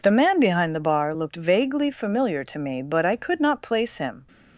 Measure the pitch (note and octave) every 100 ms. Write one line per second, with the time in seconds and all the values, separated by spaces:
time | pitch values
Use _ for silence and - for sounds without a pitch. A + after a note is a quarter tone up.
0 | G3+ A3 E4 F#4+ A3+ F3 E3+ D#3+ D#3 D3+
1 | D3 D#3+ D#3+ E3+ E3 F#3+ C4+ C#4+ C#4+ -
2 | G#3 A3 B3+ D3 D3+ D#3 C#3+ C3 C#3 D#3+
3 | E3+ A#3 - E4+ D4 C4+ - A3+ A#3 -
4 | C3+ A2 C#3 - _